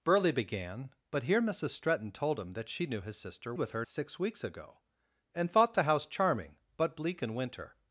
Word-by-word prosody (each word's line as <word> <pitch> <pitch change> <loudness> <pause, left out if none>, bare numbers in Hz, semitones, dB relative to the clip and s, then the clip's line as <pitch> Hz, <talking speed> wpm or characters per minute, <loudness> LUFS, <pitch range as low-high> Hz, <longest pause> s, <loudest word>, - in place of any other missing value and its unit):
Burley 180 0 +6
began; 115 - -4 0.2
but 145 -2 0
here 205 +6 +5
Missus 210 -5 -1
Stretton 160 -10 0
told 145 +9 -1
him 90 -4 -7
that 115 +4 -7
she 175 +8 -2
knew 110 -4 -3
his 105 +2 -7
sister 115 +2 -8
with - - -1
her 115 +1 -2
six 150 - -5
weeks 205 +3 -2
ago; - - -9 0.5
and 175 0 0
thought 225 +6 +7
the 190 -4 +5
house 150 -1 +4
charming, 115 - +1 0.2
but 160 0 +1
bleak 165 +2 -3
in 115 -2 -2
winter. 125 -1 -6
150 Hz, 205 wpm, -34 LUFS, 115-175 Hz, 0.5 s, thought